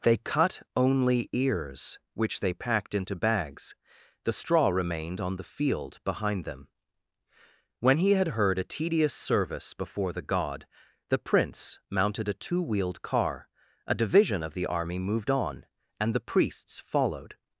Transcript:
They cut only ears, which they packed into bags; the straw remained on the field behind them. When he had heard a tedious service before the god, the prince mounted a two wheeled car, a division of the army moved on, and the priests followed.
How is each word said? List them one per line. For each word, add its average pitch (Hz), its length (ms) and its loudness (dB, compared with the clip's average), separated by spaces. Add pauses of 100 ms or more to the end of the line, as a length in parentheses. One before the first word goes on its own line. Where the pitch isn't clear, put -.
They 117 140 6
cut - 460 0 (120)
only 127 560 4
ears, 87 680 -2 (160)
which - 240 -2
they 92 160 0
packed 110 400 -2
into 98 200 -2
bags; 87 600 -2 (480)
the 113 100 0
straw 156 360 4
remained 87 520 0
on 92 140 -2
the 85 80 -10
field 80 600 -4
behind 98 400 -2
them. 69 260 -10 (1120)
When 131 180 4
he 196 140 4
had 190 160 2
heard 101 280 2
a 92 60 0
tedious 160 500 0
service 82 600 -2
before 95 360 -4
the 80 120 -6
god, 76 420 -4 (440)
the 135 100 0
prince - 600 0 (120)
mounted 101 360 0
a 104 60 -2
two 175 300 -2
wheeled 98 400 -2
car, 80 440 -2 (380)
a - 80 -2
division 110 480 4
of 80 140 -6
the 90 100 0
army 85 320 -2
moved 104 320 -2
on, 87 380 -2 (320)
and 110 160 0
the - 180 -4
priests - 460 0
followed. 95 560 -2 (240)